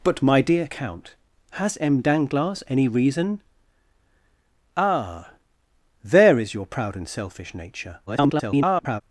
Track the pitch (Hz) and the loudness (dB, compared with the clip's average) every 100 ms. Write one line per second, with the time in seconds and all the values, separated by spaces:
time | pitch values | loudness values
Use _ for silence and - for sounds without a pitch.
0 | - 170 135 135 135 170 151 - 127 85 | -2 0 4 4 4 0 -2 -8 -10 -10
1 | - _ _ _ _ - 202 - 151 139 | -18 _ _ _ _ -6 -6 -2 0 2
2 | 147 156 139 139 165 196 - 135 131 117 | 2 0 0 -2 -2 -6 -4 0 2 2
3 | 135 139 185 208 _ _ _ _ _ _ | 0 0 -4 -6 _ _ _ _ _ _
4 | _ _ _ _ _ _ _ - 196 165 | _ _ _ _ _ _ _ -2 0 0
5 | 98 85 - _ _ _ _ _ _ _ | -4 -12 -16 _ _ _ _ _ _ _
6 | 101 175 214 127 107 107 98 - 107 95 | 4 8 8 6 0 -8 -8 -6 -6 -8
7 | 85 - 98 - 90 92 85 - - 87 | -10 -8 -10 -10 -14 -14 -14 -14 -16 -16
8 | - 113 143 147 110 139 170 185 - 107 | -8 0 0 0 -2 0 0 0 -4 -8
9 | _ | _